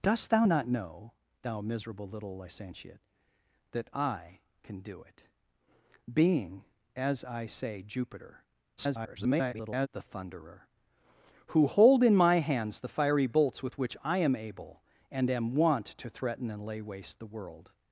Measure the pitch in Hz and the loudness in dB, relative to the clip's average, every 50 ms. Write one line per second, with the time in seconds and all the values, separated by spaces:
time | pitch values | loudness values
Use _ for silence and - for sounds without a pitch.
0 | - 196 226 - - - 226 220 226 208 170 147 123 123 123 117 95 82 80 87 | 2 2 0 0 2 2 4 6 6 6 4 4 2 2 0 0 -2 -8 -12 -14
1 | 107 117 _ _ _ _ _ _ - 123 113 107 104 110 117 110 107 113 107 98 | -16 -18 _ _ _ _ _ _ -8 -6 -6 -4 -4 -4 -4 -4 -4 -8 -10 -10
2 | 104 95 104 107 104 98 95 95 92 90 - - 104 92 90 - - 90 - - | -10 -10 -8 -8 -8 -8 -10 -10 -12 -12 -12 -12 -12 -12 -12 -14 -16 -18 -20 -20
3 | _ _ _ _ _ _ _ _ _ _ _ _ _ _ - 120 113 - - - | _ _ _ _ _ _ _ _ _ _ _ _ _ _ -8 -8 -8 -6 -6 -4
4 | 147 135 110 85 85 85 90 _ _ _ _ _ _ - 104 95 95 104 95 82 | -2 -2 -4 -6 -10 -18 -20 _ _ _ _ _ _ -12 -12 -12 -10 -12 -14 -14
5 | - - _ - _ _ _ _ _ _ _ _ _ _ _ _ _ _ _ _ | -16 -20 _ -20 _ _ _ _ _ _ _ _ _ _ _ _ _ _ _ _
6 | _ - 120 151 160 180 185 139 101 82 92 98 - _ _ _ _ _ _ 127 | _ -2 4 4 6 6 4 2 0 -4 -12 -16 -18 _ _ _ _ _ _ -4
7 | 131 139 143 123 - 127 120 117 117 107 - - - 117 107 98 95 107 - 127 | -2 -2 -2 -2 -4 -6 -6 -6 -6 -6 -6 -6 -6 -6 -6 -8 -10 -6 -4 -4
8 | 123 _ - - - - - - _ _ _ _ _ _ _ - - 143 135 113 | -4 _ -6 -16 -16 -18 -20 -20 _ _ _ _ _ _ _ -2 -2 -2 -2 -2
9 | 113 - - - 101 127 131 160 170 123 120 - 110 107 123 131 135 - _ - | -6 -8 -6 -2 0 2 2 2 0 -2 -4 -6 -6 -4 -2 -2 -2 -2 _ -10
10 | - _ - 98 95 90 90 85 78 82 90 92 - _ _ _ _ _ _ _ | -10 _ -8 -8 -8 -8 -10 -12 -14 -16 -18 -20 -20 _ _ _ _ _ _ _
11 | _ _ _ _ _ _ _ _ _ - - 160 151 131 - 202 214 254 269 247 | _ _ _ _ _ _ _ _ _ 2 4 4 4 6 6 8 8 8 8 8
12 | 247 233 208 190 175 170 175 175 147 143 143 120 110 107 101 - - - - - | 6 6 6 6 6 6 6 4 2 0 0 0 -2 -4 -6 -8 -10 -6 -2 0
13 | 147 143 147 147 135 120 117 156 151 131 - - - 123 - - 131 - - - | 2 2 4 2 2 2 2 2 2 2 0 -4 -8 -6 -4 -4 -4 -4 -4 -8
14 | - 147 175 190 170 143 127 110 110 110 95 90 82 82 - _ _ _ _ _ | -4 -2 0 2 2 2 0 0 -4 -10 -10 -12 -14 -14 -16 _ _ _ _ _
15 | _ _ - 135 127 123 127 120 117 113 127 147 165 165 143 117 101 - - - | _ _ -2 -2 0 0 0 0 -2 0 2 4 4 4 4 2 -2 -8 -14 -12
16 | - 117 - - 131 120 113 - 131 113 107 104 104 110 107 110 107 104 98 98 | -12 -12 -8 -4 -4 -4 -2 -2 -6 -6 -6 -6 -6 -6 -6 -6 -6 -8 -8 -8
17 | 92 - - _ 113 104 104 110 98 87 80 80 92 - _ _ _ _ | -10 -12 -12 _ -14 -12 -10 -10 -10 -10 -12 -14 -18 -20 _ _ _ _